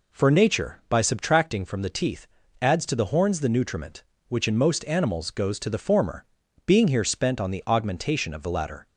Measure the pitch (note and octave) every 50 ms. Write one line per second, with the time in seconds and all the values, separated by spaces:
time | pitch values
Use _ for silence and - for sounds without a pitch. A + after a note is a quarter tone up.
0 | _ _ _ - C#3+ C3+ C#3+ F3+ A3 G#3+ - - D2+ - - _ _ _ - A2+
1 | A2 - B2+ G#2+ - - D3+ E3 D#3 - A#2 G2+ F#2 - - G2 G2 F#2 _ -
2 | - A#2 - - - _ _ _ _ _ _ - B2+ C3 D#3 E3+ - - C3 A2+
3 | G#2+ F#2+ C#3 D#3+ F#3+ G#3 G3 D#3 D3 A#2+ A2+ B2+ B2 - - F2 C#2+ - - -
4 | _ _ _ _ _ _ A#2+ A#2+ - A2+ G#2+ A2+ C3+ E3+ D#3+ - - D3 D#3 F#3
5 | F3+ A#2 F2 D#2+ D#2+ - - - G2+ G2 G#2 - - A2 G#2 G#2 - - G3+ G3+
6 | - E2 D#2+ F2 _ _ _ _ _ _ _ _ _ - F#3 A3 A#3 E3+ C3 A#2
7 | F#2+ - - _ - B2+ B2+ A#2+ G2 F#2 G2 F2+ - - A2+ A2+ A2 G#2 F#2 E2+
8 | - D3 D#3 C#3+ - E2 D2+ D#2 D2 F2+ F2 E2+ D#2 D2 D2 C#2+ - _ _